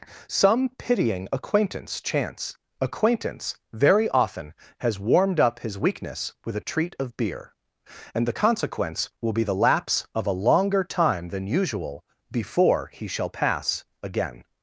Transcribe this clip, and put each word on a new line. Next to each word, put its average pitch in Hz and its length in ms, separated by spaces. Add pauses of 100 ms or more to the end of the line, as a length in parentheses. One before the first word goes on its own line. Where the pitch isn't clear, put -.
(260)
Some 240 420 (100)
pitying 113 520
acquaintance - 680
chance - 560 (240)
acquaintance - 760 (120)
very 170 380
often 101 460 (240)
has 107 200
warmed 160 400
up 123 200
his 104 180
weakness 95 560 (100)
with 107 120
a 104 120
treat 170 320
of 127 180
beer, 85 360 (640)
and 120 120
the 117 60
consequence 110 800 (120)
will 113 120
be 113 100
the 95 160
lapse 135 560
of 110 100
a 95 140
longer 180 460
time 95 460
than 95 180
usual 101 560 (260)
before 113 640
he 104 160
shall 92 200
pass 92 540 (180)
again. 92 440 (180)